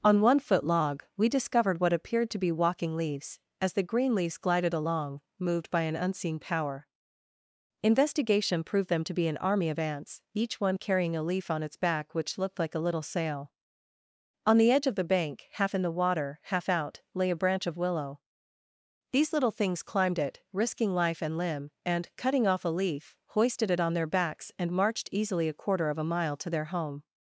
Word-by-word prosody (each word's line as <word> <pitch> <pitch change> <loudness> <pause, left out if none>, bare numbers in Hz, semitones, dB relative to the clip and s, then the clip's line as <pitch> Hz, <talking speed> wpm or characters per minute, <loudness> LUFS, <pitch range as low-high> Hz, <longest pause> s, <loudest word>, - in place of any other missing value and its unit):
On 210 -1 +8
one 245 +7 +7
foot 205 -10 +2
log 150 -3 +1
we 220 +3 +4
discovered 235 -8 +2
what 175 -1 +3
appeared 230 +7 0
to 210 - -3
be 180 -2 +1
walking 170 0 0
leaves, 150 -3 -4 0.2
as 190 -1 0
the 195 - +1
green 240 +6 +1
leaves 170 -4 -1
glided 175 -1 +2
along, 155 -3 -2 0.2
moved 175 -3 -2
by 170 - +2
an 160 -1 -1
unseen 180 -2 -2
power. 150 -5 -3 1.0
Investigation 220 - +3
proved 195 +1 0
them 165 -2 +2
to 180 - -5
be 170 -1 +1
an 155 -2 -2
army 190 -1 +1
of 155 - -4
ants, 155 -2 -5
each 225 +2 -2
one 190 -2 +1
carrying 185 -4 +1
a 160 - -2
leaf 175 +2 -2
on 155 -1 -1
its 155 -1 -7
back 160 -3 -1
which 160 +3 -2
looked 190 +1 -3
like 165 -3 -2
a 160 - -1
little 165 -1 -1
sail. 150 -4 -4 0.9
On 220 +1 +7
the 225 +1 +8
edge 280 +2 +4
of 260 - +1
the 185 - +1
bank, 170 -6 0
half 195 -1 0
in 190 - +1
the 175 - 0
water, 165 -4 0
half 180 -3 -2
out, 170 -6 -1
lay 185 0 +1
a 180 - +1
branch 185 +2 +1
of 175 -1 -4
willow. 160 -6 -3 0.9
These 300 +5 +3
little 265 -7 +3
things 185 -5 -1
climbed 185 -2 +1
it, 145 -4 -2
risking 210 0 0
life 170 -2 +1
and 160 0 -2
limb, 155 -5 -3 0.2
and, 175 -1 -1
cutting 260 -3 +2
off 185 -1 +1
a - - +2
leaf, 165 -3 -3
hoisted 225 -1 +1
it 180 -1 +2
on 165 -1 +2
their 165 -2 0
backs 175 -1 -1
and 175 -2 -2
marched 200 +5 +1
easily 195 -5 0
a 155 - -2
quarter 165 -1 0
of 150 - -5
a 155 +1 -2
mile 170 -4 -1
to 150 - -6
their 155 -2 -1
home. 155 -4 -5
175 Hz, 205 wpm, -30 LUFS, 160-195 Hz, 1.0 s, On